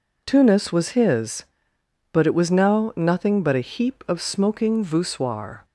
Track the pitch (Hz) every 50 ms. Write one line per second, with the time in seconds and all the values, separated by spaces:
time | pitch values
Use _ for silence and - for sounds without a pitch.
0 | _ _ _ _ _ - - 277 269 226 196 202 - - - 170 165 - - 247
1 | 233 196 131 113 113 110 - - - _ _ _ _ _ _ _ _ _ _ _
2 | _ _ - 165 156 160 - 170 175 170 180 185 190 202 208 214 220 220 - -
3 | 165 170 180 180 - 202 202 202 170 151 135 131 123 - - - 233 254 - _
4 | - - 175 165 - - - - 196 208 214 - 226 220 220 220 214 165 151 165
5 | 180 - - - 135 123 113 107 104 95 - - _ _